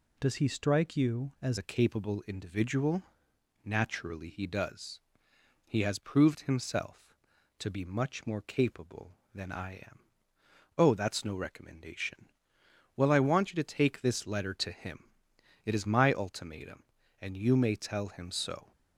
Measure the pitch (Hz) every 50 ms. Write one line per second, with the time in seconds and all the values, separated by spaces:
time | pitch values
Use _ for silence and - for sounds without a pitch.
0 | _ _ _ _ - 135 - - 147 127 - - - 147 143 151 170 - - 147
1 | 131 120 117 120 135 139 - _ - 131 123 107 - - - - 120 113 - 110
2 | 98 104 101 101 - - 101 98 95 87 87 104 113 123 135 135 139 151 165 185
3 | - - _ _ _ _ _ _ _ _ _ _ _ 101 110 107 110 - - -
4 | - 85 85 78 80 87 - - 98 90 95 101 92 - - - - - - -
5 | _ _ _ _ _ _ _ _ _ _ _ _ _ _ - 113 101 101 98 -
6 | _ - - 143 151 156 147 - - - 135 123 - - - 110 - - - _
7 | _ _ _ _ _ _ _ _ _ _ _ _ - 104 92 98 87 90 95 110
8 | 127 131 - - - 120 107 104 - - - - 127 113 - - 82 87 - -
9 | - 87 - _ _ _ - 101 95 92 98 90 92 92 95 - - - - -
10 | _ _ _ _ _ _ _ _ _ _ _ - _ _ _ - 170 151 113 92
11 | 101 110 - - - 107 98 92 90 80 _ - - 80 82 80 80 82 82 -
12 | - - - _ - _ _ _ _ _ _ _ _ _ _ _ _ _ _ -
13 | 135 139 147 143 131 139 160 185 196 - - 170 143 - - - 147 139 - -
14 | - 127 117 - - - 104 104 95 95 98 - - 101 95 - - 92 76 -
15 | - _ _ _ _ _ _ _ _ _ _ _ _ 110 107 107 98 104 107 120
16 | 131 139 - - 101 92 - - 90 82 78 76 76 - - - _ _ _ _
17 | _ _ _ _ 95 98 95 95 104 120 131 131 123 110 107 - - - 107 104
18 | 101 101 - - 87 90 - - - - - - - _ _ _ _ _ _